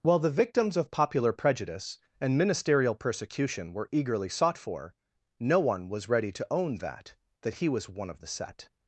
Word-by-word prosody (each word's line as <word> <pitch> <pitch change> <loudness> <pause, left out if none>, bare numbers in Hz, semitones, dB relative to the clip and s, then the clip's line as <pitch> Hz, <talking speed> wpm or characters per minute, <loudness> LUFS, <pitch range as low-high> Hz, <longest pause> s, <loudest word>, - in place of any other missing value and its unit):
While 170 +2 +7
the 165 -1 +2
victims 230 - +3
of 165 -3 +1
popular 145 -7 +3
prejudice 110 -8 -1 0.2
and 135 0 +2
ministerial 145 - +4
persecution 105 - -3
were 105 +2 -6
eagerly 115 -10 0
sought 165 - +2
for, - - -9 0.5
no - - +5
one 90 -1 0
was 105 -1 -6
ready 115 -4 +2
to 90 - -7
own 170 - 0
that - - -10 0.3
that 115 - -4
he 170 - -1
was 135 -8 -1
one 95 0 -8
of 80 -1 -13
the 80 - -18
set. 80 - -8
130 Hz, 180 wpm, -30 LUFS, 105-160 Hz, 0.5 s, While